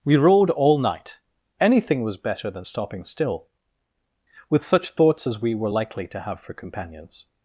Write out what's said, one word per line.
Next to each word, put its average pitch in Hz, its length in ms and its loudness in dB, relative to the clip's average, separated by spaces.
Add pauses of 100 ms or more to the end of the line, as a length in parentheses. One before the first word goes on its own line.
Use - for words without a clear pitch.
We 143 120 4
rode 180 340 6
all 147 280 4
night. 104 420 -4 (400)
Anything 202 420 2
was 107 160 -4
better 104 320 -6
than 92 160 -10
stopping 101 400 -8
still 110 420 -4 (1040)
with 151 140 2
such - 280 0
thoughts 160 380 2
as 107 140 -4
we 117 140 0
were 107 140 -4
likely 107 400 -4
to 98 120 -10
have 95 200 -8
for - 140 -16
companions. 82 760 -12 (160)